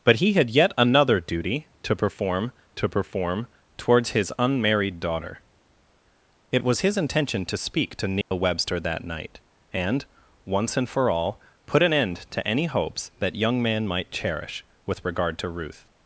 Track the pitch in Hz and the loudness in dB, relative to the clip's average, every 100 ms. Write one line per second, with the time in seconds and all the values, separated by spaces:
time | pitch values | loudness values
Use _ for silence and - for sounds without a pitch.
0 | - 113 190 196 123 120 190 - 120 135 | 6 4 4 4 4 4 4 4 4 6
1 | 135 101 82 85 85 131 - _ - 107 | 6 2 0 -4 -2 -6 -8 _ -4 0
2 | 104 - 98 92 117 - _ - 101 101 | 0 -2 -2 -2 -4 -8 _ -4 -2 -2
3 | - 98 87 95 120 _ _ - - 120 | -2 -4 -2 -2 -6 _ _ -6 4 4
4 | 120 113 95 - 123 135 107 107 98 85 | 4 0 0 0 0 2 2 2 0 -2
5 | 85 82 80 - _ _ _ _ _ _ | -2 -2 -6 -14 _ _ _ _ _ _
6 | _ _ _ _ _ 127 123 120 190 202 | _ _ _ _ _ 0 2 2 0 0
7 | 147 156 143 104 92 104 - 165 117 - | 0 0 -2 -4 -4 -6 -4 -4 -4 -4
8 | 98 95 - 92 90 82 - 90 82 80 | -2 -2 -2 0 0 0 -2 -2 -2 -4
9 | 85 80 - - _ _ _ 95 90 135 | -6 -10 -10 -18 _ _ _ -4 -2 -2
10 | - _ _ _ - 98 113 135 123 139 | -4 _ _ _ -2 0 0 -2 -2 0
11 | 123 82 87 113 - _ - 143 170 151 | 2 2 -2 -6 -20 _ 0 2 4 2
12 | 107 87 - - - 117 165 117 80 - | 0 -4 -6 -6 -2 -2 0 -2 -2 -6
13 | - _ 95 95 110 123 117 110 107 90 | -12 _ -4 0 0 2 0 0 0 -2
14 | - - 101 78 - - - _ - 92 | -4 -6 -4 -4 -8 -14 -16 _ -6 -4
15 | 90 87 85 80 90 85 78 - _ _ | -2 -2 -2 -2 -8 -6 -8 -12 _ _